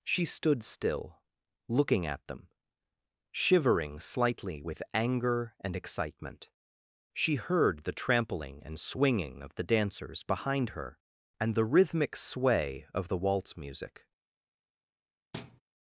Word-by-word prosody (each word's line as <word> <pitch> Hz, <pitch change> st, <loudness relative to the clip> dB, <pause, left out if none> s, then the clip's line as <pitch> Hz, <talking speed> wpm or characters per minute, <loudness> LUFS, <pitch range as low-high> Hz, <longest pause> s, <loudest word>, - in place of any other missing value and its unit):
She 175 Hz, -, +1 dB
stood 150 Hz, -6 st, +3 dB
still, -, -, -1 dB, 0.5 s
looking 120 Hz, -7 st, +2 dB
at 70 Hz, -3 st, -6 dB
them, -, -, -13 dB, 0.8 s
shivering 85 Hz, -, +3 dB
slightly 95 Hz, -, 0 dB
with -, -, -8 dB
anger 120 Hz, 0 st, 0 dB
and 95 Hz, -1 st, -6 dB
excitement. 90 Hz, -, -3 dB, 0.6 s
She 155 Hz, -, +2 dB
heard 110 Hz, -, +1 dB
the -, -, -3 dB
trampling 85 Hz, -, -1 dB
and 80 Hz, 0 st, -3 dB
swinging 100 Hz, -, +2 dB
of 70 Hz, -, -15 dB
the -, -, -4 dB
dancers 105 Hz, -4 st, 0 dB
behind 135 Hz, -3 st, -1 dB
her, -, -, -10 dB, 0.4 s
and 110 Hz, 0 st, -1 dB
the 110 Hz, 0 st, +3 dB
rhythmic 155 Hz, +3 st, +3 dB
sway 120 Hz, -, +2 dB
of 90 Hz, -1 st, -3 dB
the 95 Hz, -, -2 dB
waltz 95 Hz, 0 st, -1 dB
music. 70 Hz, -3 st, -9 dB
110 Hz, 120 wpm, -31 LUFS, 85-130 Hz, 0.8 s, stood